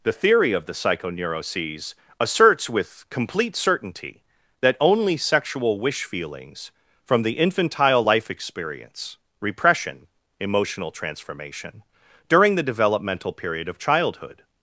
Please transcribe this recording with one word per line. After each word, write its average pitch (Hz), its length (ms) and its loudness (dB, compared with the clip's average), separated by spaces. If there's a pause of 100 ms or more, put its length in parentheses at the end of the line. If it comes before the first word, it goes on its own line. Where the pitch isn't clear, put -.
The 113 80 2
theory 196 400 4
of 87 140 0
the 87 80 -12
psychoneuroses 85 1200 -4 (260)
asserts 196 500 4
with 107 420 -4
complete 180 440 -2
certainty - 680 -4 (380)
that 127 180 4
only 190 360 2
sexual 127 640 -2
wish 139 260 -4
feelings 73 680 -12 (340)
from 117 160 2
the 113 120 -2
infantile 147 680 2
life 110 300 2
experience 76 880 -10 (240)
repression 104 680 0 (320)
(emotional 98 540 -2
transformation) 76 920 -12 (460)
during 196 260 6
the 170 80 0
developmental 104 680 0
period 82 340 -6
of 87 120 -10
childhood. 143 640 -2 (200)